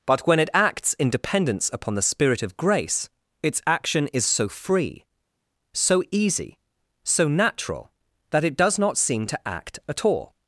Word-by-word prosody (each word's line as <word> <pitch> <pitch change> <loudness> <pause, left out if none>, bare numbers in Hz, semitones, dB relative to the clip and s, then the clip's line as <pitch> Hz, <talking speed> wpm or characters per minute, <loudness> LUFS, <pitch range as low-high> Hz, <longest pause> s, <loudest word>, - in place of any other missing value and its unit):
But 135 +2 +1
when 165 -2 +6
it 155 - +2
acts 210 +1 +3
in 145 -5 0
dependence 120 - 0
upon 110 - -6
the 100 - -3
Spirit 120 +4 +2
of 95 -4 -8
grace, - - 0 0.3
its - - 0
action 150 -3 +1
is 125 -4 +1
so 105 -1 +2
free, 185 - -3 0.7
so 185 0 +3
easy, 200 -2 -1 0.5
so 170 - +3
natural, 145 - -1 0.4
that 155 +1 +2
it 160 -5 -1
does 185 +2 +4
not 205 0 0
seem 110 -5 +1
to - - -4
act - - -9
at - - -6
all. - - 0
150 Hz, 165 wpm, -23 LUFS, 115-185 Hz, 0.7 s, when